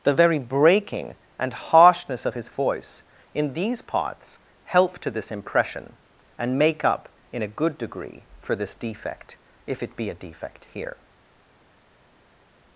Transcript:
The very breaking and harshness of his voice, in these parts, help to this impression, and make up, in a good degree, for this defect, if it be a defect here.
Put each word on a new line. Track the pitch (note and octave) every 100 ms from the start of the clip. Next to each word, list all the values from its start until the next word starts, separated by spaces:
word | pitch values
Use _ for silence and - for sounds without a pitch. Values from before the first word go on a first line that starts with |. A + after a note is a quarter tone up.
The | C#3
very | C#3+ E3+ D#3
breaking | A#2+ C3+ D#3 G3+ G#3 G2+ B1 - _ -
and | B2+
harshness | - - D#3+ F3 F3 - B2
of | B2
his | A#2+ -
voice, | - C3+ E2 - - _ _ _
in | - D3
these | C3+ G#3 A#3+
parts, | - G2+ D2 - - - _ _
help | - F3+ F#3 -
to | C#3+
this | A2 -
impression, | G#2 - B2+ A2+ - - - _ _ _ -
and | A#2+ C3
make | D#3 D#3
up, | C3 F2+ - _ _
in | A#2+
a | G#2+
good | G#2+ D#3+ C#3+
degree, | A#2 F#2+ C#2+ - - -
for | -
this | G#2 G2+
defect, | - A#2 G#2+ - - - - _ _ -
if | C3
it | A#2 -
be | G#2+
a |
defect | F2 F2 E2 - - -
here. | - E2+ - _ _ _ _ _ _ _ _ _ _ _ _ _ _ _ _ _